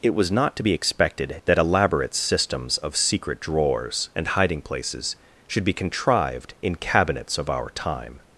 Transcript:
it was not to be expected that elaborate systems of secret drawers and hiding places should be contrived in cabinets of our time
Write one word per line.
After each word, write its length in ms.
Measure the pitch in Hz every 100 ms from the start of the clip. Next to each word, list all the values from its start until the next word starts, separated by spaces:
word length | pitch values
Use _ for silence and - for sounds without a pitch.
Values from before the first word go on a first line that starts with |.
it 140 | 120
was 160 | 92 90
not 240 | 107 147
to 80 | -
be 120 | 110
expected 680 | 82 - - 82 - 69 82
that 120 | - 85
elaborate 580 | 82 95 101 78 65
systems 640 | - - 92 - 65 62 -
of 180 | 76
secret 460 | - - 98 - 67
drawers 680 | - 78 73 60 60 - -
and 140 | - 82
hiding 320 | - 92 78
places 560 | - 65 - 64 - - - _
should 200 | - 117
be 80 | 92
contrived 800 | - 95 - - 117 69 62 - -
in 140 | 92
cabinets 640 | 87 - 104 85 67 - -
of 120 | 73
our 200 | 65 -
time 480 | - - 69 57 58 -